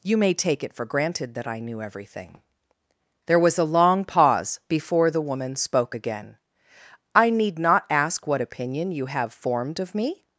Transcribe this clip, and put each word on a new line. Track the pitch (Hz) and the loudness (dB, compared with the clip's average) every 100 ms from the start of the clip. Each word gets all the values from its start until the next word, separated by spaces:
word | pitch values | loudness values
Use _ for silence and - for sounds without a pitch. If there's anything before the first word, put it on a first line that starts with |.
"You | 185 220 | 0 2
may | 196 | 2
take | 180 180 139 | 0 -2 -2
it | - | -4
for | - | -8
granted | 113 143 156 175 131 | -4 -2 -2 -4 -8
that | 117 117 | -8 -8
I | 113 | -8
knew | 117 113 | -8 -8
everything." | 107 98 101 101 90 - _ _ _ _ _ _ _ _ - | -10 -12 -12 -14 -16 -20 _ _ _ _ _ _ _ _ 2
There | 170 | 4
was | 170 165 | 4 2
a | |
long | 160 165 175 190 | 2 4 6 4
pause | 190 175 147 104 95 - _ | 0 4 6 4 -2 -12 _
before | 156 - 170 165 | -4 0 2 2
the | 156 | 2
woman | 151 131 131 | -4 -4 -6
spoke | 131 - 131 117 | -6 0 0 0
again. | 117 113 107 107 110 _ _ _ _ - - _ | -6 -6 -8 -12 -20 _ _ _ _ -20 -20 _
"I | - 233 | 2 4
need | 226 214 160 | 2 0 0
not | 165 185 - | 2 2 2
ask | 151 143 - | 0 0 -4
what | 151 139 | -4 -2
opinion | 117 - 127 139 185 | -4 -6 -6 -6 -6
you | 156 131 | -6 -6
have | 139 117 | -4 -6
formed | - 131 120 131 160 | -6 -4 -4 -4 -6
of | 185 | -6
me?" | 208 247 381 _ | -6 -6 -8 _